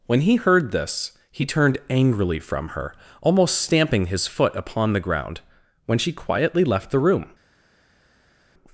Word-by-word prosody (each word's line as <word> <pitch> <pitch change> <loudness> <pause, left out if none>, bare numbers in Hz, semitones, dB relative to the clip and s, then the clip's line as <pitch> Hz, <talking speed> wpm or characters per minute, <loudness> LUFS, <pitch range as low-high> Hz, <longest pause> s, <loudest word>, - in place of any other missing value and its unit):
When 120 +2 +3
he 220 +10 +4
heard 185 - +3
this - - -4 0.2
he - - -3
turned 145 -3 +2
angrily 115 -11 +1
from 80 - -7
her, - - -8 0.3
almost 175 +2 +3
stamping 155 - +2
his 95 -1 -1
foot - - 0
upon 110 -1 -3
the 100 - +1
ground, 85 -6 -5 0.5
when 115 - +1
she 170 - 0
quietly 165 +3 0
left 95 - -2
the 135 - +2
room. 185 +8 +1
130 Hz, 150 wpm, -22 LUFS, 100-165 Hz, 0.5 s, he